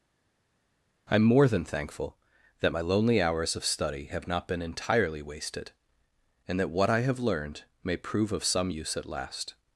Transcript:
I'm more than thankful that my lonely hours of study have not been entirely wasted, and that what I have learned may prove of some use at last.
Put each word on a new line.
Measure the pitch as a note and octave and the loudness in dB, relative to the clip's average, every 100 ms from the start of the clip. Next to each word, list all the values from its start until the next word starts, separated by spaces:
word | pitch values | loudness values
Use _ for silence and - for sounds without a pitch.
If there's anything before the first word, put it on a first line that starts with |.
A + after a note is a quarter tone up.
| _ _ _ _ _ _ _ _ _ _ - | _ _ _ _ _ _ _ _ _ _ 2
I'm | G#2+ | 6
more | A2 B2+ C#3 | 8 8 6
than | G2+ | 4
thankful | D#2+ D2+ D2 - D2+ _ _ _ _ _ | -2 -6 -6 -6 -8 _ _ _ _ _
that | F2 | 0
my | D#2 | 0
lonely | E2+ G2 A2+ A#2 | 2 4 4 4
hours | E2 E2 E2 G#2 | 2 0 -2 -2
of | - | -4
study | - D#2+ C#2+ | -2 -2 -4
have | C#2+ F2 | -8 -8
not | F2 F2 - | -4 -4 -2
been | E2+ | -6
entirely | E2 E2+ - A#2 F2 D2+ | -4 -8 0 2 2 -4
wasted, | D2 D2+ - - - _ _ _ _ _ _ _ - | -10 -10 -10 -10 -12 _ _ _ _ _ _ _ -6
and | F#2 | -2
that | F2 | 0
what | E2+ G2 | 2 2
I | A2+ | 2
have | C3 B2+ | 0 0
learned | A#2+ E2 D2 D2 - _ | 0 0 -4 -10 -18 _
may | F2+ F2 | -4 -4
prove | - G#2 G#2+ | -2 0 0
of | F2 | 0
some | - F#2 F#2 | 0 0 -2
use | D#2 D#2+ - | -4 -6 -8
at | - | -6
last. | D2 C2 - - - _ | -8 -8 -10 -12 -14 _